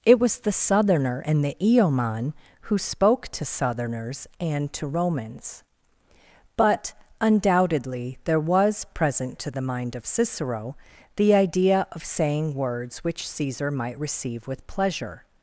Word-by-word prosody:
It 240 +2 +9
was 240 -3 +2
the 210 - 0
Southerner 180 -11 +2
and 150 -1 +2
the 140 - -3
Eoman 140 - +3 0.3
who 210 -2 0
spoke 215 +6 +2
to - - -6
Southerners 120 -2 -4
and 145 -4 -2
to 155 - -5
Romans. 150 -7 -4 0.9
But, - - +3 0.3
undoubtedly, 175 - +2
there 160 -1 +2
was 190 +6 +2
present 130 -5 -1
to 150 - -5
the 135 -1 -6
mind 125 -2 -4
of 115 -3 -11
Cicero 135 - -2 0.4
the 210 0 +6
idea 190 0 +4
of 165 - -11
saying 155 -1 -1
words 125 -2 -4
which 170 -1 -5
Caesar 145 -1 -3
might 125 -1 -5
receive 125 -6 -5
with 135 0 -8
pleasure. 195 -4 -3
150 Hz, 135 wpm, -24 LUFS, 125-190 Hz, 0.9 s, It